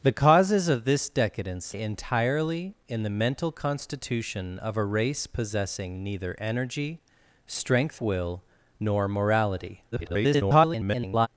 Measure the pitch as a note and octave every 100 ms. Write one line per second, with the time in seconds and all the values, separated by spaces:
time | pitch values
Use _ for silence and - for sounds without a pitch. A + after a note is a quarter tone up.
0 | C3+ - D3 E3+ F#3+ G#3 E3+ B2+ A#2+ C#3
1 | - - G#2+ - F#2 F2+ - G2 A2 G#2
2 | - A#2 A#2+ D3 D#3+ E3 F#3 - _ A2+
3 | G#2+ G#2 A#2 C#3 E3 - C#3+ C#3+ - C#3
4 | - A#2+ A2 G#2 F#2 F#2 - G#2+ G2+ G#2+
5 | A#2 D3 - - G#2+ G#2 F#2+ - F#2 F#2
6 | G2+ G2 F2+ E2+ G#2+ A#2+ B2+ D3 D3 E3
7 | _ _ _ _ - - - B2 D#3 -
8 | A2+ F#2 F2 F2+ _ _ _ _ G#2+ G2+
9 | G2 G2+ G#2 A2 G#2+ F#2+ F2+ F#2+ _ -
10 | - G2+ B2+ D3 G2 D3+ D#3+ A#2 G2 A#2+
11 | A2+ A2 A2+